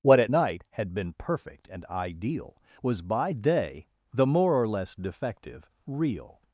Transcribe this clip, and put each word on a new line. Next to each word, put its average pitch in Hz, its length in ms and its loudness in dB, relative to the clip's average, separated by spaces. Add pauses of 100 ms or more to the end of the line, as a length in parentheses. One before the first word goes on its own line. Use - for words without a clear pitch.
What 135 180 10
at 117 140 2
night 123 420 0
had 98 220 -6
been 90 220 -4
perfect - 560 -8
and 92 160 -12
ideal 90 720 -6 (220)
was 120 180 -2
by 117 320 -2
day 107 540 0 (260)
the 131 140 4
more 160 340 4
or 113 60 2
less 98 280 -4
defective 92 760 -8 (160)
real. 135 540 -4 (120)